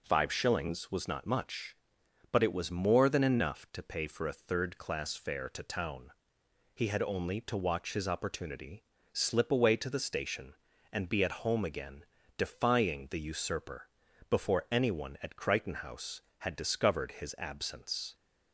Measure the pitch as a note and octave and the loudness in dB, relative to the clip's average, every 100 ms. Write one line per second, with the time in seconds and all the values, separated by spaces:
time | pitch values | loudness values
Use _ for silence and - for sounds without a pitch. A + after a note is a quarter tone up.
0 | - D#2 D2+ - B2+ G2 D#2+ E2+ - F#2 | 4 2 4 2 2 4 0 -6 -4 -4
1 | - C#2+ E2+ B2 - - - - _ _ | -2 -4 -2 -4 -4 -12 -12 -18 _ _
2 | _ _ _ A#2+ A2 F2+ E2+ F2 G2 A#2+ | _ _ _ 4 4 2 -2 0 6 6
3 | C3+ C#3+ C3+ B2 D#2+ - - - - E2+ | 6 6 4 4 2 -2 -10 -14 -8 -6
4 | D#2 - D#2 - - F2+ F2+ - - D#2 | -6 -4 -4 -4 -2 0 0 -4 -6 -4
5 | D2+ - - C#2 C2 - - - E2 C2 | -4 -6 -6 -6 -6 -10 -8 -6 -4 -6
6 | B1+ - _ _ _ _ _ - A2 G2+ | -14 -20 _ _ _ _ _ -4 0 0
7 | G#2 F#2+ F2 G#2 - G#2+ F2+ E2+ - G#2 | 0 0 -2 -2 -4 -2 0 0 -2 -4
8 | F#2+ F2 G2+ - E2+ C#2 C2+ G2 _ _ | -2 -2 -4 -6 -8 -8 -10 -16 _ _
9 | _ - - A2+ - C3 A#2 A2 B2+ C3+ | _ -4 2 2 4 6 6 6 0 -4
10 | - C#2+ C#2 - C2+ - _ _ _ G#2 | -4 -4 -4 -8 -12 -20 _ _ _ -4
11 | F2+ G#2 F2+ - A2+ A2+ F2 D2 C#2 C#2+ | 0 2 2 0 0 0 0 -4 -10 -14
12 | - _ _ - G2 - A#2+ B2 G2 C#2+ | -20 _ _ -4 -4 2 4 4 2 -2
13 | C#2+ E2+ D2+ D#2 - E2 - C2 - _ | -6 -6 -4 -6 -4 -4 -4 -14 -16 _
14 | _ _ - G#2+ - F#2 - A#2+ B2 E2 | _ _ 0 0 4 0 2 2 2 0
15 | C#2 C#2+ - - - G2+ - - C#2 - | -6 -8 -12 -4 2 2 2 -8 -8 -10
16 | - - _ _ F#2+ D#2 D2+ - A2 D#2+ | -12 -12 _ _ -8 -4 -6 2 4 4
17 | C2+ - D2+ - D#2+ C#2+ - B1 - - | -6 -8 -10 -8 -10 -8 -10 -10 -8 -8
18 | - - _ _ _ | -8 -14 _ _ _